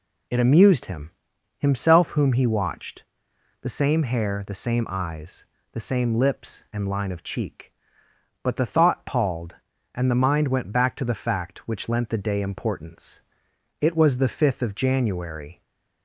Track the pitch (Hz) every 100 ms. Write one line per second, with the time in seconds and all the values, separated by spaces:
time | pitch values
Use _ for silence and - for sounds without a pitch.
0 | _ _ _ 120 120 151 202 160 - 80
1 | 76 _ _ _ _ _ 139 135 160 165
2 | 175 151 139 123 123 107 92 - - -
3 | _ _ _ _ _ _ 127 - 139 160
4 | 127 123 104 101 98 98 120 120 113 95
5 | 87 80 78 - - _ _ 117 - 127
6 | 123 113 135 - - - _ 104 98 98
7 | 98 87 - - 95 - - _ _ _
8 | _ _ _ _ 127 120 123 160 175 -
9 | - 127 101 82 85 - _ _ _ -
10 | 127 123 131 147 147 131 95 120 127 -
11 | 120 113 - 98 85 - - 107 - 117
12 | 120 107 104 101 98 95 113 101 82 82
13 | - - _ _ _ _ _ _ 160 165
14 | 156 123 131 - 143 - 113 101 131 131
15 | 117 90 85 78 73 - _ _ _ _